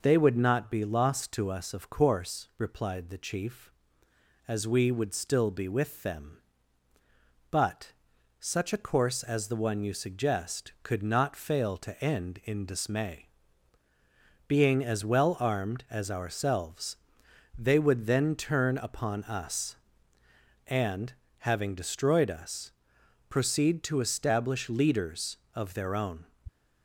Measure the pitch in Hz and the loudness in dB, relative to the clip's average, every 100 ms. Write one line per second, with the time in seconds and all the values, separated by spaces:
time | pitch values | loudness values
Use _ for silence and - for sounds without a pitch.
0 | 139 165 147 120 123 120 104 113 104 117 | 6 6 6 6 4 2 0 -2 0 2
1 | 127 135 - - 98 92 - 98 - - | 2 0 -6 -2 -2 -2 -6 -10 -10 2
2 | 147 98 90 - - _ 110 - 104 92 | 4 4 -4 -12 -14 _ -6 -4 -4 -4
3 | 85 95 - 101 110 - - _ _ _ | -8 -12 -8 -6 -6 -8 -20 _ _ _
4 | _ _ _ _ - 113 110 123 123 120 | _ _ _ _ -6 -4 2 4 4 2
5 | 104 - - 131 107 92 95 110 151 - | -2 -4 0 2 2 0 -2 -2 -2 -4
6 | 98 78 73 80 _ _ _ _ _ _ | -6 -6 -12 -20 _ _ _ _ _ _
7 | _ _ _ _ _ 160 107 - - _ | _ _ _ _ _ 2 2 0 -20 _
8 | _ _ _ _ - 170 175 214 - 147 | _ _ _ _ -4 -2 -2 -6 0 2
9 | 123 127 - 113 101 113 110 104 101 101 | 2 -2 -4 -4 -2 -2 0 0 -4 -6
10 | 101 95 143 107 82 - - - - 113 | -10 -2 0 0 -4 -12 -12 -20 -4 -4
11 | 104 117 139 - - 147 110 92 - - | 2 2 0 -4 -2 0 0 -4 -10 -4
12 | 143 127 90 87 - 104 95 92 - 107 | -2 -2 -4 -8 -8 -6 -6 -6 -4 -4
13 | 104 82 - _ _ _ _ _ _ _ | -4 -10 -20 _ _ _ _ _ _ _
14 | _ _ _ _ _ 143 143 131 123 107 | _ _ _ _ _ 4 6 4 0 -2
15 | 107 127 156 175 120 104 98 120 - 110 | 2 4 4 2 0 0 -4 -6 -6 -6
16 | 98 92 87 - 143 113 80 82 - - | -4 -6 -6 -4 0 0 -2 -8 -10 -10
17 | _ _ _ - _ - 117 151 147 123 | _ _ _ -20 _ -4 4 6 6 2
18 | 107 127 151 151 - 147 127 135 120 - | 2 2 2 -2 0 2 2 0 -6 -6
19 | 113 104 101 104 80 - - - _ _ | -4 -4 -6 -8 -6 -6 -6 -12 _ _
20 | _ _ _ _ _ _ - 131 113 92 | _ _ _ _ _ _ -4 0 0 -2
21 | 120 - _ _ 120 113 101 92 90 - | -8 -10 _ _ -2 0 0 -4 -8 -2
22 | 135 170 120 82 - - - _ _ _ | 2 4 2 -2 -10 -12 -12 _ _ _
23 | _ _ _ 139 123 - 151 165 - 151 | _ _ _ -2 0 2 2 2 -2 -2
24 | 113 - - 113 120 131 - 117 151 113 | 0 0 2 2 0 -4 -2 2 4 4
25 | 82 82 - - _ 113 98 107 95 104 | -2 -6 -8 -10 _ -8 -6 -4 -4 -2
26 | 101 82 85 _ - _ _ _ | -4 -8 -16 _ -20 _ _ _